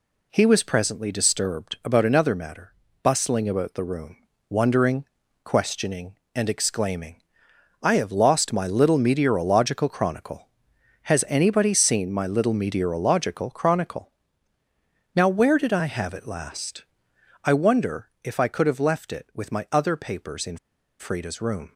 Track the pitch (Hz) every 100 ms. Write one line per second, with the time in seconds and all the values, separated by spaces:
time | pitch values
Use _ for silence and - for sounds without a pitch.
0 | _ _ _ - 220 214 - 120 104 104
1 | 104 98 - - 95 80 - - - 120
2 | 110 143 151 92 80 76 92 _ _ _
3 | 131 131 - 117 104 95 90 - 90 87
4 | 78 92 _ _ _ 101 120 127 127 131
5 | - _ _ _ - 110 - - 98 92
6 | 90 - _ 127 110 104 - - 101 90
7 | 80 82 _ _ _ _ _ _ 165 214
8 | 101 98 117 156 - 107 92 107 151 156
9 | 120 139 139 98 87 101 123 135 143 -
10 | 98 76 - - _ _ _ _ _ _
11 | - 151 - 143 185 214 208 - - 110
12 | 92 98 95 107 117 110 101 98 90 82
13 | 98 175 - - 107 - 165 175 165 -
14 | - _ _ _ _ _ _ _ _ _
15 | _ 180 185 190 247 302 262 190 160 123
16 | 92 92 - 87 73 - - - _ _
17 | _ _ _ _ - 143 185 247 117 73
18 | - _ 127 - 123 - 151 131 147 160
19 | - 80 - - 104 104 - 151 156 160
20 | - 92 - 73 - 82 _ _ _ _
21 | - 90 85 - 117 98 76